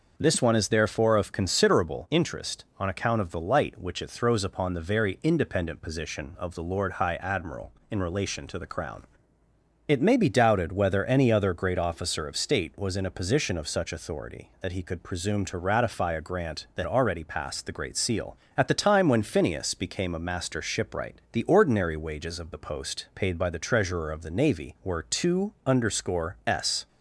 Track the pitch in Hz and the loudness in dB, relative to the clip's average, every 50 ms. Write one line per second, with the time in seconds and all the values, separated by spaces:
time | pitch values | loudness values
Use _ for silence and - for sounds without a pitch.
0 | _ _ _ _ 110 160 151 - 131 117 113 113 98 - 117 110 110 107 - - | _ _ _ _ 2 2 4 4 4 4 4 4 4 4 4 4 4 4 2 2
1 | 113 110 110 104 98 - - - 98 90 - - 214 214 185 117 90 - 69 62 | 4 4 6 4 2 0 -2 -2 0 0 4 4 6 6 6 4 4 0 -4 -8
2 | - _ 147 170 170 - - - - - - - - _ _ _ 98 95 95 - | -4 _ 2 2 2 2 -4 -8 -8 -10 -10 -10 -14 _ _ _ -4 -4 -4 0
3 | - 117 117 110 98 87 - 85 82 92 127 151 110 - - - 87 90 - - | 0 2 2 2 0 -2 -4 -6 -2 2 2 2 2 0 -4 -8 -8 -8 -6 -6
4 | - - - - 120 120 120 107 95 92 - - 95 92 90 85 80 85 104 113 | -10 -10 -6 0 2 2 2 2 0 -2 -2 -2 -2 -2 -2 -4 -2 0 0 2
5 | 110 98 90 - - 156 170 151 123 - - 95 87 80 78 - - 82 78 82 | 2 0 -2 0 0 0 2 2 0 0 0 -2 -2 -2 -6 -8 -10 -8 -8 -6
6 | 76 - - - 73 69 87 - - 87 - 87 82 85 95 101 98 92 - - | -8 -8 -8 -10 -10 -10 -10 -8 -8 -8 -6 -6 -6 -2 -2 -2 -2 -2 0 0
7 | 95 87 85 - - 95 98 92 82 80 65 58 - - _ _ _ _ - 101 | 0 0 0 -4 -4 -2 -2 -2 -4 -6 -10 -10 -12 -14 _ _ _ _ -4 -2
8 | 92 85 87 101 98 - - - 71 - - 90 82 - - - 82 64 52 50 | -2 -2 -2 -2 -2 -2 -4 -8 -10 -10 -8 -10 -10 -6 -6 -6 -6 -6 -10 -12
9 | - _ _ _ _ _ _ _ _ _ _ _ _ _ _ _ _ - 147 127 | -16 _ _ _ _ _ _ _ _ _ _ _ _ _ _ _ _ 0 0 4
10 | 139 208 262 254 208 131 98 123 117 113 110 92 85 78 87 95 101 95 92 98 | 4 4 4 4 4 4 6 6 6 6 6 4 2 -2 0 2 2 4 2 2
11 | 95 - 127 139 135 117 110 107 98 98 87 - - 92 90 90 85 87 85 - | 2 4 4 6 6 6 6 4 4 2 0 0 -2 -2 0 0 0 -2 -2 -4
12 | 90 87 - - 78 71 73 - - - 151 110 82 71 - - 101 95 90 101 | -4 -4 -4 -4 -4 -4 -4 -4 -2 0 0 0 0 -4 -8 -6 -4 -4 -2 -2
13 | 92 90 - - 95 85 123 151 - - 92 82 76 - - 92 82 - 85 78 | -4 -4 -4 -6 -2 0 0 0 0 -2 -4 -4 -4 -4 -4 -4 -4 -4 -8 -10
14 | - - 82 71 57 60 - - - _ _ _ - 95 90 95 87 - 92 87 | -8 -8 -8 -8 -8 -12 -14 -16 -18 _ _ _ -8 -6 -6 -6 -6 -6 -10 -10
15 | - - 98 85 85 104 104 104 95 - - 87 85 92 104 117 123 110 - - | -6 -8 -6 -4 -2 0 0 0 -2 -2 -4 -4 -2 2 2 2 2 0 0 -2
16 | 95 85 82 80 78 - 92 90 85 80 76 - - _ _ - 87 76 101 127 | -2 -2 -2 -4 -6 -6 -6 -6 -6 -6 -8 -10 -14 _ _ -6 -4 0 0 2
17 | 131 107 87 82 80 - - 80 71 67 - - - - 78 - 73 65 - - | 2 2 0 -4 -8 -8 -8 -6 -6 -6 -8 -8 -10 -10 -8 -8 -8 -6 -4 -4
18 | - - 117 90 67 - - _ _ _ _ - 139 - 147 - - 208 208 196 | -2 0 0 -2 -2 -6 -12 _ _ _ _ 0 2 2 2 2 4 4 6 6
19 | 190 151 123 113 104 - - 196 180 107 80 65 - - - - 95 87 - - | 6 6 4 4 2 2 2 2 2 2 0 -2 -4 -6 -4 -4 -6 -6 -4 -4
20 | 95 90 85 82 85 90 90 87 - - - 80 - - - - 107 - - 76 | -2 -2 -2 -4 -4 -4 -4 -4 -6 -6 -6 -6 -6 -4 -2 -2 -4 -4 -4 -8
21 | 58 55 - - _ _ - 117 - - 160 202 220 156 113 104 90 82 78 78 | -8 -8 -10 -18 _ _ -4 -4 2 6 6 6 6 6 4 2 2 2 0 -2
22 | 80 80 78 76 78 85 85 82 85 80 76 73 - - 78 67 67 - - - | -4 -6 -6 -6 -6 -8 -8 -8 -10 -10 -12 -12 -8 -6 -6 -6 -6 -6 -8 -8
23 | - _ _ - 104 92 90 82 92 87 82 85 - - 127 113 101 87 90 87 | -10 _ _ -2 -2 -2 0 0 -2 -2 -2 -4 -2 2 2 2 2 2 -2 -2
24 | 80 76 78 80 82 80 85 104 147 156 104 80 69 64 - _ _ 92 87 80 | -2 -4 -6 -8 -8 -6 0 2 2 2 2 0 -6 -14 -14 _ _ -4 -4 -4
25 | - - - - - 175 175 185 196 208 - _ _ 135 131 127 113 101 - - | -4 -4 -4 0 2 2 2 2 0 -2 -6 _ _ 2 2 4 2 2 -2 -2
26 | - - 90 87 82 82 - - _ 117 98 - - - - - - _ _ _ | -2 -2 -2 0 -2 -4 -6 -4 _ -2 -2 0 0 -2 -4 -4 -6 _ _ _